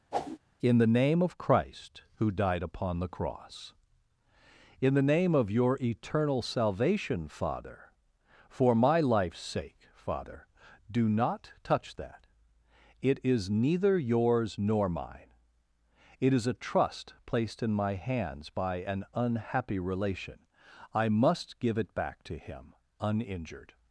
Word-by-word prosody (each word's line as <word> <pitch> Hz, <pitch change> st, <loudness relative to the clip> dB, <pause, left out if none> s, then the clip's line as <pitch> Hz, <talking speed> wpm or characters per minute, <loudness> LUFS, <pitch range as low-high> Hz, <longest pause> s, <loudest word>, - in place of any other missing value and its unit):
in 120 Hz, -1 st, +5 dB
the 115 Hz, -1 st, +6 dB
name 135 Hz, +9 st, +5 dB
of 180 Hz, -, -2 dB
Christ -, -, 0 dB
who 110 Hz, -, +1 dB
died 95 Hz, -3 st, 0 dB
upon 90 Hz, 0 st, -5 dB
the 90 Hz, 0 st, -4 dB
cross! -, -, -9 dB, 1.1 s
in 135 Hz, +1 st, +3 dB
the 140 Hz, -, +5 dB
name 160 Hz, +4 st, +4 dB
of 125 Hz, -8 st, +3 dB
your 125 Hz, +5 st, +2 dB
eternal 130 Hz, +3 st, -1 dB
salvation, 110 Hz, -, 0 dB
father! 75 Hz, -, -8 dB, 0.6 s
for 125 Hz, -2 st, +4 dB
my 130 Hz, +8 st, +6 dB
life's 110 Hz, -, +2 dB
sake, -, -, -9 dB
father! -, -, -8 dB, 0.4 s
do 115 Hz, -2 st, +2 dB
not 110 Hz, +3 st, 0 dB
touch -, -, -1 dB
that! -, -, -15 dB, 0.7 s
It 135 Hz, +1 st, +2 dB
is 125 Hz, -7 st, +1 dB
neither 175 Hz, -, +3 dB
yours 120 Hz, -, +2 dB
nor 105 Hz, -1 st, +2 dB
mine. 80 Hz, -7 st, -9 dB, 0.9 s
It 130 Hz, +1 st, +4 dB
is 125 Hz, -3 st, +2 dB
a 125 Hz, -, +1 dB
trust -, -, -1 dB
placed 115 Hz, +1 st, -3 dB
in 110 Hz, -2 st, 0 dB
my 100 Hz, -1 st, 0 dB
hands 90 Hz, -, -5 dB
by 90 Hz, +1 st, -4 dB
an 95 Hz, +1 st, -5 dB
unhappy 115 Hz, -2 st, -2 dB
relation: 95 Hz, +1 st, -5 dB, 0.5 s
I 110 Hz, 0 st, +2 dB
must 115 Hz, +11 st, +2 dB
give 115 Hz, -3 st, -1 dB
it 110 Hz, -, -3 dB
back -, -, -6 dB
to -, -, -10 dB
him -, -, -16 dB, 0.3 s
uninjured!" 105 Hz, -6 st, -5 dB
115 Hz, 135 wpm, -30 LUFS, 100-130 Hz, 1.1 s, the